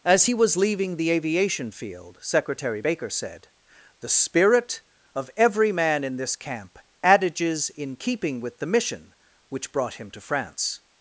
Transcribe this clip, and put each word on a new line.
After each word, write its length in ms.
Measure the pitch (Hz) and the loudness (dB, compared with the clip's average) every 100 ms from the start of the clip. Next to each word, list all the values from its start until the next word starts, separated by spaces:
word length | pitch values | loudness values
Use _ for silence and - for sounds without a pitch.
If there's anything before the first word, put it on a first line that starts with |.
As 200 | 175 190 | 4 4
he 100 | - | 4
was 220 | 233 220 | 4 2
leaving 400 | 165 208 196 190 | 4 0 2 -2
the 160 | 165 165 | 0 0
aviation 600 | 165 160 170 196 - 120 | 2 2 0 0 -2 -8
field 460 | - 107 87 90 - | -8 -10 -10 -16 -14
Secretary 600 | - 160 147 139 131 107 | 0 0 0 -6 -4 -2
Baker 300 | 131 170 107 | -4 -4 -6
said: 400 | - 101 80 _ _ _ - - _ | -6 -8 -12 _ _ _ -20 -20 _
"The 100 | 117 | -4
spirit 720 | - - 165 196 240 233 - _ _ _ | -2 2 4 6 4 0 -12 _ _ _
of 160 | 135 131 - | -8 -8 4
every 340 | 226 208 220 | 4 6 2
man 320 | 180 160 151 | 2 2 0
in 120 | 135 131 | -2 -4
this 200 | 131 - | -6 -6
camp 420 | 151 120 95 - _ _ | -8 -10 -12 -20 _ _
adages 680 | 180 196 185 156 170 160 - | 6 6 4 -2 -2 -2 -6
in 260 | - 139 127 | -8 -10 -6
keeping 420 | - 240 160 127 | -6 -4 -4 -4
with 200 | 120 _ | -8 _
the 80 | 151 | -2
mission 480 | 233 - 98 82 _ _ _ _ | 0 0 -8 -14 _ _ _ _
which 240 | 135 - | -10 -6
brought 220 | 139 120 | -4 -4
him 160 | - 104 | -8 -16
to 100 | 104 | -16
France. 600 | - 143 107 - - - _ _ | -6 -4 -4 -6 -8 -8 _ _